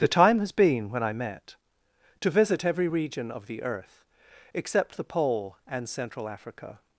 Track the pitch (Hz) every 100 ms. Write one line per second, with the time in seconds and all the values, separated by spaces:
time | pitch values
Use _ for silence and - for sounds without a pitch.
0 | 113 180 185 233 202 - 185 123 104 120
1 | 113 110 117 95 - - _ _ _ _
2 | _ _ 196 165 208 170 175 170 175 165
3 | 156 131 117 120 104 113 123 104 - _
4 | _ _ _ - - 175 - 208 - -
5 | - 170 143 113 98 - - 131 120 -
6 | 123 - 107 104 - - - - _